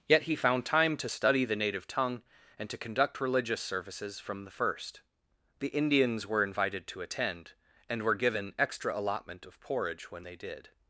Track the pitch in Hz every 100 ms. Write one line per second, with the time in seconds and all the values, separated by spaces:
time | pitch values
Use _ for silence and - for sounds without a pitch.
0 | - 156 165 151 127 127 123 156 160 151
1 | 123 - 113 135 120 107 104 95 - -
2 | 127 123 _ - - - 107 - 113 110
3 | 139 - 131 127 113 110 - 92 92 -
4 | 104 101 - 98 98 - 113 - - -
5 | _ _ _ _ _ _ 135 147 151 143
6 | 127 113 98 110 98 95 98 95 - 95
7 | 87 - 117 87 82 _ _ _ _ 120
8 | 107 107 123 107 98 - 135 - - 92
9 | 101 101 - 90 92 - - 135 90 85
10 | - 87 87 87 95 73 - _